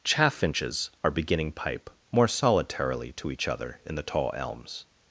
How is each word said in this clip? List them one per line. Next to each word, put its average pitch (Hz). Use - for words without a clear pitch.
Chaffinches -
are 80
beginning 80
pipe -
more 117
solitarily 67
to -
each -
other 62
in 78
the 76
tall 69
elms. 60